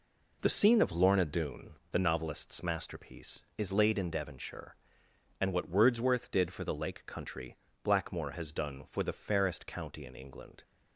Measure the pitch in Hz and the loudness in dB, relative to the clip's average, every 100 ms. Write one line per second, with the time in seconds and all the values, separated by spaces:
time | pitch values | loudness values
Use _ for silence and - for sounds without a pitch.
0 | _ _ _ _ - - 202 240 120 85 | _ _ _ _ 0 4 6 6 4 6
1 | 92 98 82 85 76 62 - - _ 95 | 6 6 2 0 -2 -6 -14 -20 _ 2
2 | 90 82 80 73 - - 87 82 - - | 2 2 0 -4 -8 -6 -4 -4 -6 -10
3 | - 64 - - _ - 98 98 107 104 | -12 -14 -12 -14 _ -6 0 4 4 2
4 | 90 80 73 71 - - - - _ _ | -2 -2 -6 -10 -10 -12 -14 -20 _ _
5 | _ _ _ _ 98 87 - 92 120 117 | _ _ _ _ 0 0 0 4 4 4
6 | 123 123 - 95 87 - 85 76 80 - | 0 0 0 2 2 0 -4 -2 -4 -6
7 | - - - - 64 - _ _ 104 101 | -10 -10 -8 -8 -10 -14 _ _ 0 0
8 | - 87 73 78 80 76 73 67 71 - | 0 -4 -4 -4 -6 -4 -4 -6 -6 -2
9 | 90 - - 101 95 - - 92 76 78 | -2 -4 0 2 2 -2 -8 -6 -6 -8
10 | 65 62 67 64 55 - _ _ _ | -12 -12 -12 -12 -14 -16 _ _ _